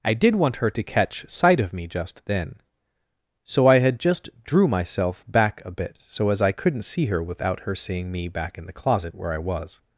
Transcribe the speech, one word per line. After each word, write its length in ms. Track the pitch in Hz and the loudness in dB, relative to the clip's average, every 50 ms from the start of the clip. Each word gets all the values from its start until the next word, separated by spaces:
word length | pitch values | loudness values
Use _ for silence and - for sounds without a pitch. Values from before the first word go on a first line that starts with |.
| - | 0
I 100 | 110 110 | 0 0
did 220 | 117 202 233 220 | 4 4 4 4
want 220 | 202 165 131 120 | 4 0 0 0
her 120 | - 120 107 | 0 -2 -2
to 120 | - 117 107 | -2 -2 -6
catch 460 | - - 117 98 - - - - - | 0 0 0 0 0 -4 -16 -14 -12
sight 300 | - - - 175 185 139 | -2 2 4 4 4 4
of 140 | - 87 - | 2 -2 -4
me 140 | 90 85 | -8 -8
just 380 | 85 - 87 85 92 - - _ | -6 -6 -6 -6 -6 -10 -16 _
then, 300 | - 101 95 82 - - _ _ _ _ _ _ _ _ _ _ _ _ _ _ _ _ _ _ | -4 -2 -2 -2 -4 -10 _ _ _ _ _ _ _ _ _ _ _ _ _ _ _ _ _ _
so 240 | - - 143 127 | -2 2 6 6
I 120 | 131 131 127 | 8 8 8
had 200 | 127 131 127 117 | 4 2 0 2
just 300 | - 175 180 - - - _ - _ | 0 0 0 0 -6 -18 _ -20 _
drew 240 | - 143 190 202 | 2 2 4 4
myself 580 | 151 110 90 87 - - - 92 90 92 - _ | 4 2 0 -2 -2 -4 -2 -2 -2 -4 -6 _
back 340 | - - 117 107 107 - - - | 0 2 2 2 2 -2 -8 -14
a 60 | 92 | -12
bit, 280 | 90 - 90 - - _ _ | -8 -6 -8 -8 -8 _ _
so 220 | _ - - 107 104 | _ -4 -2 0 0
as 120 | 104 101 | 2 2
I 100 | 101 98 | 2 0
couldn't 340 | 98 - - 180 147 117 90 | 0 0 -2 -2 -2 -2 -6
see 240 | - - - 156 | -6 -4 -2 -2
her 160 | 110 95 82 82 | 0 0 -2 -2
without 380 | 87 85 - - 92 92 - | -4 -6 -4 -4 -4 -4 -4
her 140 | - - 95 | -6 -6 -6
seeing 360 | - - - 95 90 90 90 | -6 -6 -6 -6 -6 -6 -6
me 160 | 90 90 87 | -6 -6 -6
back 300 | 87 - 82 80 80 - | -6 -6 -6 -8 -8 -10
in 80 | - 82 | -14 -16
the 80 | 90 - | -16 -18
closet 420 | - - 139 120 98 85 85 - | -6 0 0 0 0 -2 -8 -10
where 180 | - 95 85 80 | -8 -6 -4 -4
I 40 | |
was. 440 | 78 80 92 90 80 80 80 - _ _ _ _ | -4 -4 -4 -6 -6 -8 -12 -16 _ _ _ _